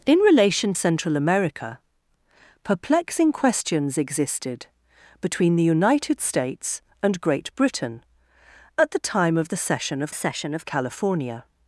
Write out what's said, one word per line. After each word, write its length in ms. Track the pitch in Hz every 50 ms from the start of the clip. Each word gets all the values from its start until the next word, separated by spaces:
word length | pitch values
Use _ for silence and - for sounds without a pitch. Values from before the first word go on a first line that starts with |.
| _
In 100 | - 294
relation 560 | 370 415 415 339 254 202 202 170 - - 202 185
Central 420 | - - 175 165 156 - 175 151
America, 640 | 147 143 165 185 196 196 151 _ - 123 113 120 - _ _ _ _ _ _ _ _ _ _ _ _ - - _ _
perplexing 680 | _ - 202 180 - - 294 339 339 - - - 330 311
questions 680 | 285 - - 254 214 - - - 175 151 143 143 135 160
existed 720 | 143 135 143 - 147 135 - - - 131 123 123 - _ _ _ _ _ _ _ - - _ _
between 360 | - 180 - - 180 170 170
the 80 | 170 165
United 560 | 165 165 160 185 220 285 285 - - 302 -
States 600 | - - - 160 127 127 - _ - - - - _ _ _ _
and 180 | - 202 202 175
Great 300 | - 170 143 - - - _
Britain 480 | - 269 254 - - - 120 117 117 _ _ _ _ _ _ _ _ _ - - - - _ _ -
at 140 | 320 302
the 100 | - 339
time 380 | - - - 208 175 165 165 165
of 100 | 160 165
the 80 | 202
cession 460 | 170 - - 165 123 - - 151 135
of 120 | 143 151
cession 420 | - - - 156 - - - 151 147
of 120 | 160 -
California. 800 | - - 143 127 123 - - 208 196 185 165 135 123 117 117 - _ _ _ _